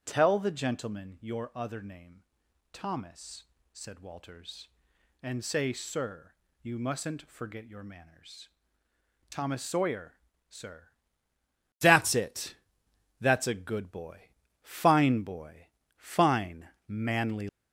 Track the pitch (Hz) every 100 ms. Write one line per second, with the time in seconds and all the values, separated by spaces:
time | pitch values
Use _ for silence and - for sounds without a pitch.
0 | - - 160 202 196 143 135 120 113 101
1 | 95 87 110 113 117 127 117 110 101 90
2 | 87 92 _ _ _ _ _ - 196 170
3 | 90 - - - _ _ _ - - 90
4 | 92 87 - 85 82 - - _ _ _
5 | _ _ 131 123 - 156 135 123 - 160
6 | 120 90 - _ _ _ 120 117 120 139
7 | 160 151 - - 113 110 113 104 101 92
8 | 80 80 - - - _ _ _ _ _
9 | _ _ _ - 139 131 - 175 185 107
10 | 82 _ _ _ _ - 104 82 - _
11 | _ _ _ _ _ _ _ _ 170 165
12 | - 123 98 - - - _ _ _ _
13 | _ _ 127 127 127 101 90 107 92 90
14 | 82 85 - _ _ _ - - - 156
15 | 143 117 98 87 78 82 - _ _ _
16 | - - 165 123 92 82 - _ - 104
17 | 113 113 113 107 101 _ _